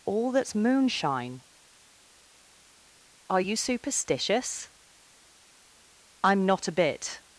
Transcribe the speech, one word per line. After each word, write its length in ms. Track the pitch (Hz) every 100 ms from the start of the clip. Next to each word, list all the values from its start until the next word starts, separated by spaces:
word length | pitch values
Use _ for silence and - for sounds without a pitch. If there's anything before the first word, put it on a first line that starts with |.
"All 260 | - 208 247
that's 240 | 262 -
moonshine! 880 | 214 226 269 262 - 151 131 123 127 - - - - - - - - - - - - - - - - - - -
Are 120 | 185
you 180 | 185
superstitious? 1160 | 220 - 247 - - - 143 - 220 - - - - - - - - - - - - - - - - - -
I'm 220 | 190 196
not 220 | 190 190 -
a 40 |
bit. 500 | 160 156 - - - -